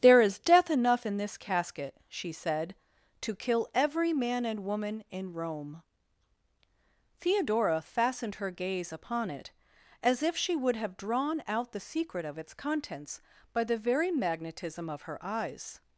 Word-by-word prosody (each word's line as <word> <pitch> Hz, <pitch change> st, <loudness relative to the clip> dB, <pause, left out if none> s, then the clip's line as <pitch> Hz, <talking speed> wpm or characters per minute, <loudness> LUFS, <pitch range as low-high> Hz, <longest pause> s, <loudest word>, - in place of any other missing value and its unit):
"There 250 Hz, -1 st, +13 dB
is 205 Hz, -3 st, +3 dB
death 350 Hz, 0 st, +8 dB
enough 245 Hz, -4 st, +4 dB
in 205 Hz, -2 st, -1 dB
this 205 Hz, 0 st, -4 dB
casket," 175 Hz, -7 st, -3 dB
she 175 Hz, -, -6 dB
said, 160 Hz, +1 st, -2 dB, 0.5 s
"to 220 Hz, -2 st, -3 dB
kill 230 Hz, +2 st, +1 dB
every 320 Hz, +5 st, +3 dB
man 245 Hz, -3 st, +1 dB
and 215 Hz, -3 st, -3 dB
woman 210 Hz, +2 st, -3 dB
in 185 Hz, -1 st, -7 dB
Rome!" 160 Hz, -1 st, -7 dB, 1.3 s
Theodora 230 Hz, -, +2 dB
fastened 235 Hz, +2 st, 0 dB
her 195 Hz, -2 st, -3 dB
gaze 180 Hz, -2 st, -4 dB
upon 235 Hz, +8 st, -3 dB
it, -, -, -9 dB, 0.5 s
as 245 Hz, +4 st, +3 dB
if 335 Hz, +1 st, +2 dB
she 360 Hz, -, +2 dB
would 255 Hz, -5 st, +2 dB
have 215 Hz, -4 st, -4 dB
drawn 265 Hz, +11 st, -1 dB
out 235 Hz, +3 st, -1 dB
the 205 Hz, -, -6 dB
secret 320 Hz, -, -3 dB
of 150 Hz, 0 st, -7 dB
its 160 Hz, 0 st, -10 dB
contents 290 Hz, -, -5 dB, 0.3 s
by 230 Hz, 0 st, +1 dB
the 235 Hz, 0 st, +1 dB
very 250 Hz, +10 st, +2 dB
magnetism 165 Hz, -, -3 dB
of 145 Hz, -1 st, -7 dB
her 150 Hz, -2 st, -9 dB
eyes. 220 Hz, +4 st, -5 dB
215 Hz, 160 wpm, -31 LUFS, 175-250 Hz, 1.3 s, There